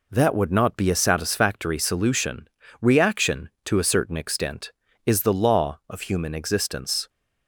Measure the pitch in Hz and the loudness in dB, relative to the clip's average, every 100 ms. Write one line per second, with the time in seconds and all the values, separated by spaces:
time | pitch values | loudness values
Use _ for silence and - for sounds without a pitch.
0 | _ 110 151 107 95 98 117 - 95 87 | _ 0 2 2 2 2 2 0 0 2
1 | - 90 80 - 107 - 85 78 - 90 | 2 2 0 0 0 0 -6 -4 -2 0
2 | 113 127 - 64 - _ - - 117 135 | 0 0 -4 -8 -18 _ -20 0 4 4
3 | 190 - - 69 80 _ - 98 85 98 | 2 0 -2 -2 -8 _ -2 0 2 0
4 | - 82 - - 76 71 - _ _ _ | 0 -6 -6 -4 -4 -6 -16 _ _ _
5 | - 110 110 95 113 107 73 73 _ - | 0 2 2 2 4 4 2 -6 _ -14
6 | - 92 80 80 78 101 - 67 65 - | -6 -4 -4 -6 -2 -2 -2 -6 -6 -6
7 | - _ _ _ | -8 _ _ _